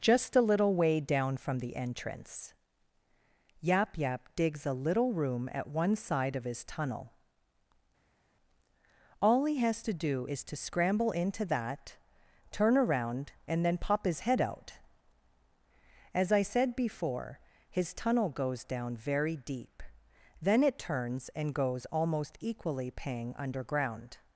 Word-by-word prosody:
"Just 250 +3 +5
a 255 - +10
little 210 -3 +5
way 160 -3 +4
down 135 -2 +1
from 130 0 -3
the 125 -1 -7
entrance 125 -1 -7 1.0
Yap 185 +2 +2
Yap 125 -3 -3
digs 160 -3 0
a 140 - 0
little 175 - +2
room 130 - -1
at 135 - -4
one 165 +8 +2
side 135 - -1
of 130 -2 -4
his 120 -1 -5
tunnel. 130 -5 -5 2.1
All 235 +6 +6
he 300 -1 +1
has 230 -1 +1
to 220 - -2
do 140 -7 -2
is 140 0 -5
to 150 - -8
scramble 200 +10 +2
into 190 +4 -1
that, 135 -3 -3 0.5
turn 220 +5 +5
around 135 - +1
and 165 +1 0
then 175 0 +2
pop 205 +2 0
his 170 -6 0
head 255 +3 +3
out. - - -5 1.4
As 185 +2 +1
I 205 -1 +6
said 245 +5 +1
before, 240 -4 -3 0.3
his 180 -2 -2
tunnel 230 -4 +2
goes 130 -4 -3
down 120 -2 -5
very 145 +7 -1
deep; 130 -2 -10 0.6
then 215 +8 +5
it 280 -2 +4
turns 125 -4 -4
and 150 -2 -4
goes 125 -3 -1
almost 160 -2 -1
equally 155 - -4
pang 120 -2 -6
underground. 130 -3 -3
155 Hz, 140 wpm, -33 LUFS, 130-205 Hz, 2.1 s, a